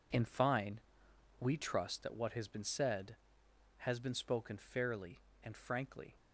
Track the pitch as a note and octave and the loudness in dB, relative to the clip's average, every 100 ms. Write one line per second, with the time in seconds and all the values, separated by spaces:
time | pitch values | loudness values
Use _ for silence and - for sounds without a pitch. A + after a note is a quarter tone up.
0 | _ B2 A2+ - C3 B2 G2+ G#2 - - | _ 2 2 4 6 6 2 -6 -12 -20
1 | - - - - B2 D#3 - G2 F2 - | -20 -20 -20 -2 0 0 2 0 0 -4
2 | - G#2+ A#2 A#2+ G#2 A2 G2+ - C#3 G2+ | -6 -2 -2 -2 -6 -6 -4 2 2 2
3 | G2 A2+ - - - - - - - A#2+ | -4 -14 -20 -20 -20 -20 -20 -6 -2 0
4 | C3 A#2+ - A#2+ - G#2 - B2+ B2 A2 | -2 -4 0 0 0 -10 -4 0 0 0
5 | F2+ - - - A#2 G#2 - B2 C3+ - | -6 -14 -20 -14 -12 -12 -2 -2 -2 -8
6 | - - _ | -12 -16 _